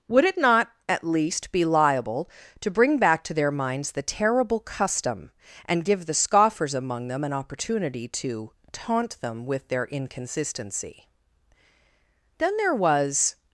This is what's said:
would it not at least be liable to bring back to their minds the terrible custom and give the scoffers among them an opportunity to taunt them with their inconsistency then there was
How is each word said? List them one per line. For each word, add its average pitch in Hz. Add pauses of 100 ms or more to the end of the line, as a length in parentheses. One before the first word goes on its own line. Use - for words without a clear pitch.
would 254
it 381
not 240 (180)
at -
least 160
be 175
liable 143 (320)
to 208
bring 247
back 170
to -
their 147
minds 139
the 139
terrible 226
custom 123 (340)
and 170
give 185
the 160
scoffers 202
among 123
them 131
an 143
opportunity 139
to 110 (200)
taunt 233
them 117
with 135
their 127
inconsistency 127 (1300)
then 381
there 403
was 147 (180)